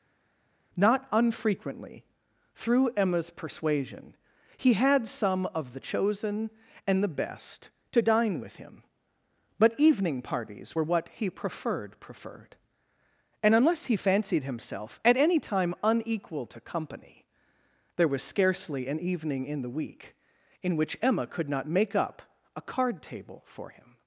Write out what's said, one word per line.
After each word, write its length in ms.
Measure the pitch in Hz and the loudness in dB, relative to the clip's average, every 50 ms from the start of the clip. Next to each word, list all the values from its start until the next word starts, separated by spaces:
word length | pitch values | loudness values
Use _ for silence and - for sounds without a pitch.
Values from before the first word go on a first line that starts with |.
| _ _ _ _ _ _ _ _ _ _ _ _ _ _ _ | _ _ _ _ _ _ _ _ _ _ _ _ _ _ _
Not 300 | 170 190 214 254 262 262 - | 2 4 4 4 2 -2 0
unfrequently, 920 | - 220 240 233 226 - - 220 202 - - 143 123 - 98 - - - _ _ _ _ _ _ _ _ _ _ _ | 2 2 2 2 0 0 0 0 0 0 -4 -10 -10 -10 -12 -14 -16 -18 _ _ _ _ _ _ _ _ _ _ _
through 380 | - - 226 240 254 262 262 262 | -8 0 2 4 4 4 2 2
Emma's 340 | 208 196 185 175 170 160 - | 2 2 2 2 0 -2 -4
persuasion, 840 | _ - - 147 - - 165 156 151 143 135 - 104 - - - - _ _ _ _ _ _ _ _ | _ -12 -10 -10 -8 -2 0 0 0 0 -2 -4 -10 -14 -16 -18 -20 _ _ _ _ _ _ _ _
he 160 | - - 254 220 | 0 2 2 4
had 320 | 185 247 277 285 269 226 | 4 4 4 4 2 0
some 400 | 208 - - 220 190 190 185 185 - - | -4 -4 -2 0 0 0 0 -2 -2 -4
of 200 | 165 143 123 120 | -4 -6 -4 -10
the 60 | - | -10
chosen 680 | - - - 202 196 208 208 - - 208 208 214 220 220 - _ _ _ - - _ | -8 -4 -2 0 0 0 0 -2 -4 -4 -2 -2 -4 -6 -8 _ _ _ -20 -8 _
and 160 | - 190 190 | 0 2 2
the 60 | 202 190 | 2 0
best 640 | 143 127 113 - 101 - - - - - - - _ _ _ _ | -2 -4 -4 -4 -6 -14 -16 -18 -20 -20 -20 -20 _ _ _ _
to 80 | - 247 | 0 2
dine 400 | 180 220 220 226 233 220 185 135 | 4 4 2 2 2 0 -2 -4
with 160 | 107 104 - | -6 -10 -14
him: 300 | - - - - 92 _ _ _ _ _ _ _ _ _ _ _ _ _ _ _ _ | -16 -18 -18 -18 -20 _ _ _ _ _ _ _ _ _ _ _ _ _ _ _ _
but 160 | 208 233 226 - | 4 4 4 6
evening 420 | 294 320 277 190 196 170 139 123 | 6 6 6 6 2 0 0 -2
parties 540 | - - 165 127 110 110 101 107 110 - - | -4 -4 -4 -4 -4 -8 -12 -14 -14 -4 -2
were 100 | 160 156 | -2 0
what 240 | 156 175 170 160 - | 2 2 0 0 -2
he 220 | - - 220 185 | -6 -4 -4 -4
preferred 680 | - - - 190 - - - 240 196 135 104 98 87 _ | -4 -4 -8 -8 -8 -4 -4 -4 -4 -4 -6 -10 -14 _
preferred; 560 | - - 117 - - - - - 107 _ - _ _ _ _ _ _ _ _ _ _ _ _ _ _ _ _ _ | -18 -18 -18 -14 -14 -14 -14 -14 -20 _ -20 _ _ _ _ _ _ _ _ _ _ _ _ _ _ _ _ _
and, 120 | - 214 220 | 4 6 6
unless 320 | 226 254 311 349 - - | 6 6 4 2 0 0
he 100 | - 233 | -2 -2
fancied 480 | - - 196 185 208 214 - 190 156 131 | 2 2 2 2 2 2 0 -2 -2 0
himself 560 | 139 123 113 - - 123 98 104 - - - - | -2 -6 -8 -8 -8 -8 -8 -8 -10 -14 2 2
at 100 | 233 247 | 4 4
any 240 | 254 285 339 359 302 | 4 4 4 4 2
time 340 | - - 214 190 180 170 175 _ | 0 0 0 0 0 0 -2 _
unequal 640 | - 220 226 233 220 226 226 208 - - 165 147 123 - | 2 2 2 2 0 -2 -4 -4 -4 -8 -6 -6 -6 -6
to 120 | - 120 | -12 -18
company, 640 | _ - - 170 160 - 110 - - 71 - _ _ _ _ _ _ _ _ _ _ _ _ _ _ _ _ | _ -6 -6 -6 -6 -6 -10 -14 -14 -20 -20 _ _ _ _ _ _ _ _ _ _ _ _ _ _ _ _
there 120 | - 175 147 | 2 2 2
was 140 | 135 127 | 2 -2
scarcely 680 | - - - - 190 185 180 - - - 147 135 127 127 | -4 -4 0 2 4 4 2 0 -6 -6 -6 -4 -2 -2
an 120 | 147 156 | -4 -2
evening 460 | 170 180 180 160 160 156 139 131 131 | -2 -2 -2 -2 -2 -4 -2 -2 -4
in 160 | 135 151 147 | -4 -4 -4
the 80 | 123 123 | -6 -4
week 460 | 120 156 151 110 - _ - - _ _ _ _ _ _ _ _ _ _ | -4 -6 -6 -6 -10 _ -20 -20 _ _ _ _ _ _ _ _ _ _
in 140 | - 180 175 | -2 -2 2
which 220 | 151 156 - - - | 2 0 -2 -2 0
Emma 260 | - 262 226 156 120 | 0 2 2 0 -2
could 220 | - - - 160 143 | -4 -4 -4 -2 -2
not 180 | 143 135 131 | -2 -4 -2
make 300 | 156 165 185 220 214 - | 0 2 2 2 2 2
up 260 | 202 135 - - - - _ _ _ _ _ _ - | 0 0 0 -4 -16 -20 _ _ _ _ _ _ -12
a 40 | |
card 400 | _ - - - 254 247 208 151 | _ -6 -2 -2 0 -2 -2 -6
table 400 | - - 143 101 95 - 101 - _ | -10 -12 -10 -10 -10 -12 -18 -18 _
for 240 | - - - 98 95 | -18 -14 -12 -12 -12
him. 240 | - - - 120 123 _ _ | -14 -20 -20 -20 -20 _ _